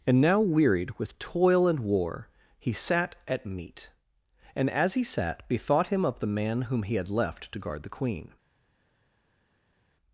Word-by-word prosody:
And 130 0 +6
now, 175 +9 +6
wearied 155 - +3
with - - -7
toil 180 0 +4
and 165 -4 +2
war, 100 -7 -2 0.3
he 120 - -3
sat 175 - +1
at 130 -2 -3
meat, 90 -5 -11 0.7
and 135 - +1
as 180 +6 +1
he 255 - +2
sat 235 - -4
bethought 145 +8 +2
him 190 -1 +1
of 125 - -2
the 110 - -3
man 105 +4 -1
whom 125 -3 -2
he 110 +4 -3
had 95 -3 -3
left 110 +3 -3
to - - -8
guard - - -8
the - - -13
Queen. - - -5
130 Hz, 165 wpm, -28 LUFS, 105-175 Hz, 0.7 s, And